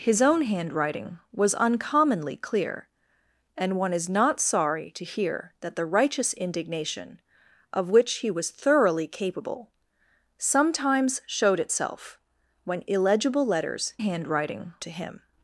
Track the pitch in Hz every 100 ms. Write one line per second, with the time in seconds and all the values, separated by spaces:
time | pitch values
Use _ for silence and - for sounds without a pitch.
0 | - 214 262 330 262 190 165 151 151 151
1 | - 175 _ - 202 - 233 233 - 294
2 | 302 196 147 143 - 214 160 - - _
3 | _ _ _ _ _ - 185 190 185 175
4 | 170 190 254 - - 196 151 156 160 -
5 | 175 - 180 - 175 _ 170 170 165 190
6 | 285 277 240 - 180 170 165 165 156 -
7 | - - _ _ _ _ _ - 180 220
8 | 247 - 226 170 165 - 277 294 202 160
9 | 160 - 190 - - - 226 _ _ _
10 | _ _ _ _ - 277 311 320 277 269
11 | 262 - - - 208 180 - - 147 -
12 | - - _ _ _ _ - 180 - 196
13 | 190 214 277 277 254 165 147 120 - -
14 | 214 170 147 151 151 107 175 - 170 165
15 | - - _ _